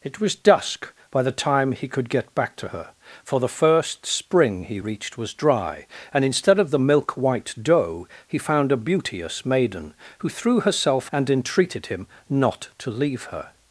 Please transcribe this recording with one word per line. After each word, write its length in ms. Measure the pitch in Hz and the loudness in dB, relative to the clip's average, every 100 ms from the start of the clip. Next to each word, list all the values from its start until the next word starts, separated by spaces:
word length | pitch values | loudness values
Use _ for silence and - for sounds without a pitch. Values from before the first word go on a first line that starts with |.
It 160 | 143 - | -12 -4
was 160 | 208 | -4
dusk 580 | - 208 180 - - - _ _ | 4 6 6 2 -10 -12 _ _
by 100 | 135 | 0
the 100 | 131 | 0
time 420 | 135 151 139 135 | -2 2 2 2
he 140 | 123 131 | -2 -4
could 220 | - 123 | -4 -2
get 240 | 131 - | -2 -2
back 220 | - 120 | -2 -2
to 140 | - 95 | -6 -10
her, 240 | 87 82 _ - - | -10 -12 _ -20 -20
for 160 | - 135 | -4 0
the 80 | 120 | 0
first 580 | - 160 160 160 - | 2 4 4 0 -10
spring 580 | - - - 180 131 95 | -6 -6 0 2 2 0
he 160 | 80 101 | -6 -6
reached 400 | 104 104 - - | -6 -8 -10 -8
was 160 | 110 | -10
dry, 540 | - 147 120 82 76 - - - | 0 2 2 -2 -8 -14 -20 -4
and 120 | 139 | 0
instead 340 | 135 127 - 196 | 0 2 4 4
of 120 | 160 | 4
the 80 | 139 | 2
milk 380 | 131 147 - - | 4 2 2 -2
white 380 | 131 123 - - | 0 -2 -6 -8
doe, 460 | 110 165 85 82 92 - _ | 2 2 2 -6 -12 -20 _
he 120 | 156 | -6
found 320 | - 151 139 | 0 2 2
a 60 | 135 | 0
beauteous 680 | 117 185 - 95 82 - | 0 -2 -2 -8 -8 -8
maiden, 500 | 127 131 120 90 76 - - - | 0 2 0 -2 -12 -16 -20 -8
who 100 | 165 | -8
threw 320 | - 233 240 | -2 0 2
herself 500 | 208 - 156 131 - | 2 0 0 0 -2
and 180 | 143 135 | -2 0
entreated 580 | 131 123 - 180 - - | 0 0 0 0 -4 -8
him 200 | 92 - - _ | -10 -10 -20 _
not 400 | 139 127 - - - | 2 2 0 -16 -10
to 100 | 135 | -8
leave 360 | 110 147 123 | -4 -4 -4
her. 260 | - 82 - _ _ | -10 -12 -12 _ _